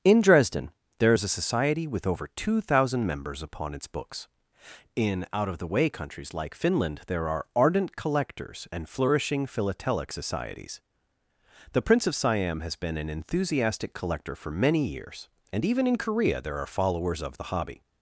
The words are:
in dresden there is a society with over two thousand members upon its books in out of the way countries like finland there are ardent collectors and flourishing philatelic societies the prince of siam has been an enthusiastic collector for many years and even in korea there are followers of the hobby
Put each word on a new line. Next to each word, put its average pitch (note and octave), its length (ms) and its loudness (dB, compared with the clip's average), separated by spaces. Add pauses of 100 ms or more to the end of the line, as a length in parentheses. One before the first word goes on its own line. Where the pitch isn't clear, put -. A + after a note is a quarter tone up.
in A3 180 8
dresden F3 500 6 (260)
there A2+ 160 6
is G2+ 120 4
a - 140 -4
society D3 480 -2
with A2 200 -4
over E2+ 220 -2
two A3 340 -2
thousand C3 440 2
members D2 360 -4
upon D2+ 320 -6
its C#2 120 -10
books - 420 -10 (680)
in G2 380 0
out G2+ 160 -2
of E2+ 80 -6
the F2 80 -6
way B2 240 2
countries C#2+ 420 -10
like D#2+ 220 -6
finland A#2+ 520 0
there E2 220 -2
are D#2 260 -2
ardent E3+ 420 2
collectors - 760 -4
and E2 160 -6
flourishing C#3 580 2
philatelic G2+ 680 -2
societies - 680 -8 (920)
the B2 100 2
prince A#3 240 4
of E3 80 0
siam F#2+ 460 0
has D#2+ 160 -6
been E2 200 -4
an D#2 140 -4
enthusiastic A#2+ 840 -2
collector D#2+ 420 -4
for - 160 -8
many C#3 340 2
years - 440 -10 (220)
and A#2+ 140 0
even B3 220 2
in B3 100 2
korea G3 440 0
there D2 160 -6
are C#2+ 100 -6
followers F2 560 0
of C2+ 140 -8
the - 120 -10
hobby E2+ 320 -4 (200)